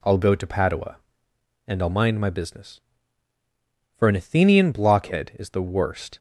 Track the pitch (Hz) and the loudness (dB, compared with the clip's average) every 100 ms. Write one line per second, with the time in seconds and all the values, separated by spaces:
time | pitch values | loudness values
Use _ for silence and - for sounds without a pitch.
0 | 101 98 101 98 92 101 92 82 - - | 2 2 2 0 -2 -2 -2 -2 -8 -16
1 | _ _ _ _ _ _ - 95 87 95 | _ _ _ _ _ _ -10 -4 -2 0
2 | 113 110 101 90 85 - - - _ _ | -2 -2 -4 -6 -10 -14 -20 -20 _ _
3 | _ _ _ _ _ _ _ _ _ _ | _ _ _ _ _ _ _ _ _ _
4 | 110 98 - 160 190 196 185 110 104 104 | 0 0 -2 2 6 6 4 2 2 2
5 | - 82 73 - 98 95 90 92 87 - | 0 -8 -10 -14 -8 -6 -4 -2 -2 -6
6 | - - | -18 -18